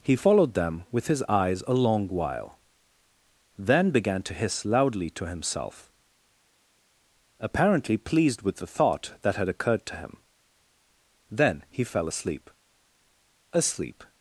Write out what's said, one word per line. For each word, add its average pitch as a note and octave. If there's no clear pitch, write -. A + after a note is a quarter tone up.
He C3+
followed F#3+
them E2+
with A#2+
his C#3+
eyes F#2
a B2+
long A2
while; C#2+
then C#3+
began G2
to -
hiss -
loudly G#2+
to -
himself, D#2
apparently C3+
pleased D#3+
with G2
the F2
thought G2+
that G2+
had F#2+
occurred A2
to -
him D#2+
then G#2+
he -
fell E2+
asleep -
asleep. E2